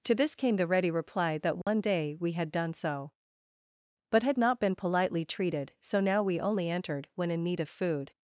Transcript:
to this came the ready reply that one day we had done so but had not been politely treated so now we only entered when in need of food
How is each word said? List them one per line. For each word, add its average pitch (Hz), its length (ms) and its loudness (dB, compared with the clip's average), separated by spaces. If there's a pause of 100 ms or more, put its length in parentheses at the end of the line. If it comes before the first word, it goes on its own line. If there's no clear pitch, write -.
to 233 100 4
this 277 180 2
came 240 220 2
the 185 120 2
ready 180 220 2
reply 165 500 -2
that 170 180 0
one 214 220 0
day 170 360 0
we 170 160 -2
had 165 200 -4
done 165 220 -2
so 143 380 -6 (960)
but 220 140 4
had 269 140 0
not 240 220 2
been 196 140 2
politely 180 520 0
treated 151 540 -4
so - 200 -2
now 196 240 2
we 180 160 0
only 185 300 -2
entered 165 440 -4
when 175 180 -2
in 170 120 -2
need 175 160 0
of 156 100 -4
food 156 420 -4 (240)